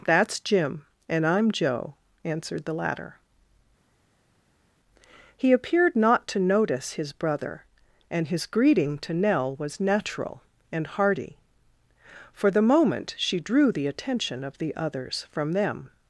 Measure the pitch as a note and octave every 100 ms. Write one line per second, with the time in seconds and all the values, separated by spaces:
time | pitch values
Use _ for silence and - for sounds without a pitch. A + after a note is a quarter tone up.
0 | - E3 A3+ - - G3 D3 D3+ _ _
1 | - D#3+ D#3+ F#3+ A3+ - D3+ A#2+ - -
2 | _ _ D#3+ D#3 - E3 D#3 D#3+ E3 -
3 | - - _ _ _ _ _ _ _ _
4 | _ _ _ _ _ _ _ _ _ _
5 | - - - _ C4 B3+ - E4+ F4 A#3
6 | A3 A#3 - G#3 F#3 G3+ G#3+ C3 - -
7 | D3 - D#3+ D3 - - _ _ _ _
8 | _ E3 D3+ E3 - A3 C#4 A#3 D3 D3
9 | - E3+ G#3 E3 C3 C3+ D3 - F#3+ G#3
10 | - - - - _ _ _ E3 D#3 -
11 | G3+ F3+ - - _ _ _ _ _ _
12 | - - - - G3+ G3 A3 D4 C4+ A2+
13 | - - - F3+ D#3+ C4 C#4 D#3+ C#3 -
14 | - B3+ - B2+ C3+ - D#3+ - D#3+ C3+
15 | B2+ - - - D3+ F3+ F#3+ - C3+ _